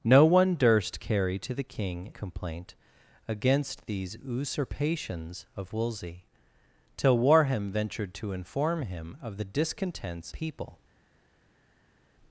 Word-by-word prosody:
No 130 +6 +10
one 185 +2 +6
durst 115 - +4
carry 95 -4 0
to 125 - -5
the 140 - -3
king 95 -6 -6
complaint 90 -3 -9 0.5
against 130 +6 +1
these 100 0 -5
usurpations 130 - -3
of 95 0 -9
Wolsey, 105 -6 -4 0.7
till 130 -3 +5
Warham 135 -6 +5
ventured 105 -2 -3
to 100 -2 -5
inform 145 - -1
him 85 - -8
of 110 -5 -8
the 105 - -4
discontents 100 - -4
people. 160 -2 -8
110 Hz, 110 wpm, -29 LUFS, 95-140 Hz, 0.7 s, No